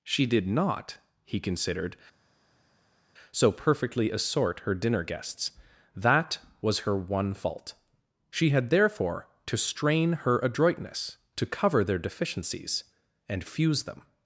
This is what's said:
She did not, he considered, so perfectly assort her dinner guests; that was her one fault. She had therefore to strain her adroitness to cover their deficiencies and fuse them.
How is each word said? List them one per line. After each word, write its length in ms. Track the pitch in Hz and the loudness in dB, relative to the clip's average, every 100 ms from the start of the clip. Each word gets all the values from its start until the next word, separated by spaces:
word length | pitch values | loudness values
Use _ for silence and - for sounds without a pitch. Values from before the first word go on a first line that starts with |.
She 220 | - - | -4 0
did 220 | 127 113 92 | 4 2 2
not, 500 | 117 185 110 - - _ _ | 0 0 -2 -8 -18 _ _
he 140 | _ 104 | _ -4
considered, 560 | 98 90 - 87 90 - - _ _ _ _ _ _ _ _ _ _ - - | -2 -2 -2 -2 -6 -8 -20 _ _ _ _ _ _ _ _ _ _ -20 -10
so 200 | - - | 2 2
perfectly 600 | 151 - 143 120 123 110 | 4 0 0 0 0 0
assort 500 | 107 - 151 101 - | 0 -2 0 0 -2
her 140 | - | -4
dinner 280 | 92 117 110 | -2 0 0
guests; 500 | 82 82 - - - - - _ _ | -2 -8 -8 -8 -10 -10 -20 _ _
that 440 | - 113 143 165 - - _ | 0 4 4 2 -10 -12 _
was 200 | 110 107 | 0 0
her 160 | - 98 | 0 -2
one 360 | 90 98 98 | 0 0 0
fault. 420 | 98 87 - - - _ _ _ _ _ | -2 -4 -6 -14 -20 _ _ _ _ _
She 200 | - 165 | 0 2
had 220 | 139 123 | 4 4
therefore 580 | 170 208 - 90 85 - _ - | 4 4 2 -4 -4 -12 _ -4
to 100 | 117 | -2
strain 560 | - - 147 160 165 | -2 0 2 4 2
her 260 | 170 127 120 | 2 2 2
adroitness 800 | 127 117 165 - - - - - _ - | 0 2 2 2 -8 -10 -12 -14 _ -4
to 100 | - | -4
cover 380 | - 202 139 | 0 2 4
their 140 | 95 92 | 2 0
deficiencies 840 | 90 - 175 - 85 - - - - _ _ _ - | -2 -4 -4 -4 -6 -8 -6 -8 -8 _ _ _ -6
and 160 | 95 | -6
fuse 400 | - - 160 147 | -6 0 0 0
them. 180 | - - _ _ | -4 -14 _ _